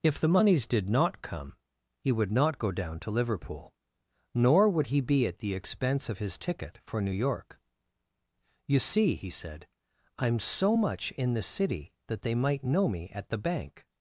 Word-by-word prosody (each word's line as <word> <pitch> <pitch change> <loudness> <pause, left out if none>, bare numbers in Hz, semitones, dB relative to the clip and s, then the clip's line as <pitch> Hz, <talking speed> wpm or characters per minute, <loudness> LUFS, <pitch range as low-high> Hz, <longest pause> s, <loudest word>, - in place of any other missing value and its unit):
If 155 -3 +2
the 155 - +2
moneys 185 - +5
did 110 -5 -1
not 120 +5 +1
come 70 -1 -10 0.4
he 135 - 0
would 110 -4 0
not 145 +6 +2
go 105 -4 -2
down 80 -3 -6
to 110 - -6
Liverpool, 110 -9 -4 0.6
nor 135 - +6
would 165 -7 +1
he 140 +1 +1
be 130 -1 +2
at - - -8
the 105 -3 -4
expense 130 +9 -1
of 110 - -4
his 100 -3 -3
ticket 175 -1 -6
for 110 - -5
New 100 -1 -2
York. 120 +8 -3 1.1
"You 140 -1 +3
see," 210 +3 +5
he 95 - -9
said, 80 -3 -4 0.5
"I'm 120 -1 0
so 195 - +4
much 220 -3 -1
in 125 -2 -1
the 115 - -1
City 95 - 0
that 110 - -6
they 115 -2 -2
might 140 +3 0
know 170 +10 +2
me 90 -3 -5
at 100 0 -10
the 115 - -3
bank." 155 - -5
120 Hz, 190 wpm, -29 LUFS, 100-145 Hz, 1.1 s, nor